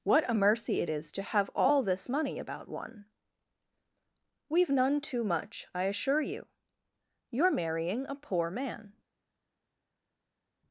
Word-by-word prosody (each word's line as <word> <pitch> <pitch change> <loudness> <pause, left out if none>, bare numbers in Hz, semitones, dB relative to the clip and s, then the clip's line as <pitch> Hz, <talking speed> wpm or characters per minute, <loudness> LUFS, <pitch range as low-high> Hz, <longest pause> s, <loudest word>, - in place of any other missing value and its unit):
What 310 - +4
a 235 - +1
mercy 215 +2 +3
it - - -2
is 155 0 -3
to 195 - -3
have 200 0 0
all 280 -1 +4
this 185 +3 0
money 290 +5 -1
about - - -8
one!" 210 -3 -9 1.4
"We've 345 +1 +3
none 275 +2 +3
too 250 -6 -2
much, 200 +3 -3
I 180 - -1
assure 270 +10 +1
you; - - -5 0.8
you're 325 +9 +3
marrying 170 +9 -1
a 280 - -6
poor 180 - -2
man. 220 -2 -6
225 Hz, 135 wpm, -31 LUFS, 190-275 Hz, 1.4 s, What